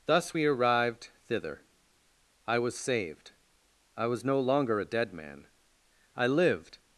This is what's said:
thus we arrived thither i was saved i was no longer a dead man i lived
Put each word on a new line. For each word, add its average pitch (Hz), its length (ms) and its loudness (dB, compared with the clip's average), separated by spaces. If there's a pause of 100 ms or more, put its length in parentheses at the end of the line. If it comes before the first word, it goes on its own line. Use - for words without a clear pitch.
thus 170 300 2
we 160 120 0
arrived 120 640 2 (180)
thither 82 360 -4 (840)
i 120 120 2
was 120 180 -2
saved 101 560 -4 (640)
i 113 100 -2
was 120 180 -4
no 135 140 0
longer 127 400 2
a 92 60 -2
dead 113 280 -2
man 73 340 -16 (680)
i 123 120 0
lived 135 520 0 (200)